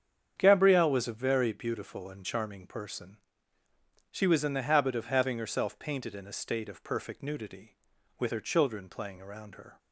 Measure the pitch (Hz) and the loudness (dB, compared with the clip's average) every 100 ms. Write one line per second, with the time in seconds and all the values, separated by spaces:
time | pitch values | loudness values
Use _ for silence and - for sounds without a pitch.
0 | _ _ _ - 190 196 196 180 165 135 | _ _ _ 4 6 8 8 6 4 2
1 | 117 110 131 135 120 104 117 110 95 104 | 0 -2 0 2 2 0 -4 -4 -6 -10
2 | 92 95 92 117 107 98 90 120 104 - | -10 -10 -6 -4 -4 -8 -10 -10 -8 -12
3 | 92 104 _ _ _ _ _ _ _ _ | -14 -20 _ _ _ _ _ _ _ _
4 | _ - 185 156 147 139 123 147 131 120 | _ 0 4 4 2 -2 4 4 4 -2
5 | - 135 127 117 113 - 104 - - 139 | 0 2 2 -2 -4 -2 -4 -4 -8 -6
6 | 120 101 95 - - 117 101 95 - 120 | -6 -10 -10 -12 -4 -4 -4 -12 -4 -4
7 | - 107 139 151 107 95 104 _ _ _ | -4 -10 -8 -8 -8 -12 -18 _ _ _
8 | _ _ 120 110 - 170 139 107 95 - | _ _ -2 -2 0 2 2 0 -10 -10
9 | 101 92 98 104 107 92 - - _ | -10 -10 -14 -12 -14 -16 -18 -20 _